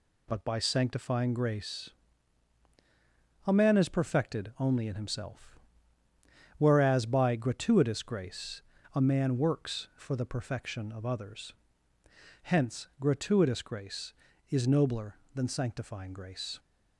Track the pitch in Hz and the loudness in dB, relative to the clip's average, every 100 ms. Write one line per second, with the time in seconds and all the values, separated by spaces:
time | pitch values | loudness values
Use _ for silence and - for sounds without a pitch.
0 | _ _ - 110 - 113 - 131 127 127 | _ _ -6 -4 -2 -2 0 0 0 -2
1 | - 123 123 120 120 104 - - - _ | -2 -2 0 0 -2 -4 -8 -12 -14 _
2 | _ _ _ _ _ _ _ _ _ _ | _ _ _ _ _ _ _ _ _ _
3 | _ _ _ _ - 196 214 208 170 - | _ _ _ _ 2 4 6 6 4 0
4 | - 143 120 110 98 - 135 123 110 101 | 0 0 0 -6 -8 -4 0 0 -2 -6
5 | 104 - 87 - - - - _ _ _ | -8 -8 -10 -14 -20 -20 -20 _ _ _
6 | _ _ _ _ - - 151 147 135 131 | _ _ _ _ -20 2 6 6 6 2
7 | 113 131 127 117 120 - - 220 117 107 | 2 2 2 2 -2 -2 4 4 4 0
8 | - 107 90 - - - _ _ _ 143 | -6 -10 -8 -12 -14 -14 _ _ _ 2
9 | 131 139 135 123 160 139 - - - _ | 2 2 0 0 0 -2 -6 -10 -12 _
10 | - 127 120 123 - 123 - - 107 113 | -6 -4 -4 -6 -6 -8 -8 -8 -8 -6
11 | 113 123 101 104 - _ _ _ _ _ | -6 -6 -8 -14 -18 _ _ _ _ _
12 | _ - - - - 175 120 - - _ | _ -20 -20 -20 0 0 0 -4 -18 _
13 | 135 135 - 202 151 113 - 107 98 - | 0 0 2 4 4 2 -8 -12 -10 -12
14 | - _ _ _ _ 139 120 143 143 117 | -14 _ _ _ _ 0 2 4 4 0
15 | 107 - _ 135 127 - 123 - 110 101 | -8 -16 _ -6 -4 -2 -4 -6 -10 -10
16 | 92 95 92 95 - - _ _ _ | -10 -12 -14 -12 -10 -12 _ _ _